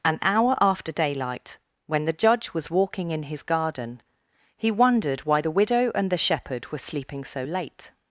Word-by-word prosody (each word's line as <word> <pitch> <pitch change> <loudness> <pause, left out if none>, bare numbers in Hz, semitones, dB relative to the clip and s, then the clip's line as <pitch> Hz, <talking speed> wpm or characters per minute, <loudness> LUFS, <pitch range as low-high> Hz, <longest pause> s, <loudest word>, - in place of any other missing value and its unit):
An 160 -1 +3
hour 225 +7 +4
after 190 -4 +2
daylight, 140 -6 -3 0.3
when 150 0 -1
the 165 - 0
Judge 225 +6 +3
was 165 -1 -4
walking 185 0 0
in 155 -1 -3
his 150 0 -7
garden, 155 -8 -3 0.5
he 225 0 0
wondered 220 - +3
why 150 0 +3
the 160 0 -3
widow 240 +4 +3
and 195 - 0
the 180 - +1
Shepherd 140 -7 -1
were 150 - -5
sleeping 140 -1 -6
so 130 -1 -6
late. 160 +3 -6
160 Hz, 180 wpm, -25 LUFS, 145-195 Hz, 0.5 s, hour